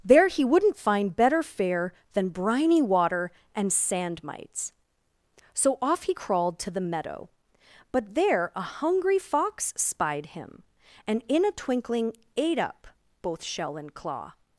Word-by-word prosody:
There 310 +10 +9
he 325 -6 0
wouldn't 365 - +5
find 200 -4 +1
better 265 +8 +5
fare 180 - -2 0.2
than 190 -2 0
briny 240 - +3
water 180 -6 +2 0.2
and 200 -2 -1
sand 175 -3 +1
mites. 140 - -8 0.8
So 270 -2 +3
off 335 +7 +1
he 375 - 0
crawled 180 - -1
to 200 - -5
the 195 +1 -4
meadow. 170 -3 -6 0.6
But 220 -6 -2
there 380 +5 +2
a - - -5
hungry 375 +5 +1
Fox 355 +4 -1
spied 150 0 -1
him, - - -16 0.4
and 220 +3 -1
in 305 +8 +3
a 415 - +3
twinkling, 235 - -2 0.2
ate 320 +6 +1
up, - - -4 0.3
both 170 -3 -6
shell 155 -4 -5
and 150 -1 -13
claw. - - -9
220 Hz, 150 wpm, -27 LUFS, -, 0.8 s, There